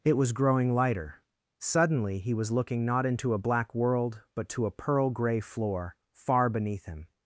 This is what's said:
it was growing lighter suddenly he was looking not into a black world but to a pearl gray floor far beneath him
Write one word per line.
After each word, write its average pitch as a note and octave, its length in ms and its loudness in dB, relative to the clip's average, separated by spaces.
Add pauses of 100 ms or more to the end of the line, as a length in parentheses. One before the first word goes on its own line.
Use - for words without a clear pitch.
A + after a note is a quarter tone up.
it D3+ 140 4
was C3 160 0
growing B2+ 400 2
lighter A#2 480 -2 (380)
suddenly C#3 580 0
he G#2 160 -4
was A2 180 -2
looking A#2+ 320 0
not B2 220 0
into B2 300 0
a G2 80 -4
black A#2 320 0
world A#2+ 480 0 (100)
but A2 160 -6
to A#2+ 160 -2
a G2+ 60 -2
pearl C3+ 400 0
gray A#2 280 0
floor F#2+ 560 -4 (160)
far B2 380 2
beneath G#2 360 -4
him D#2 220 -12 (180)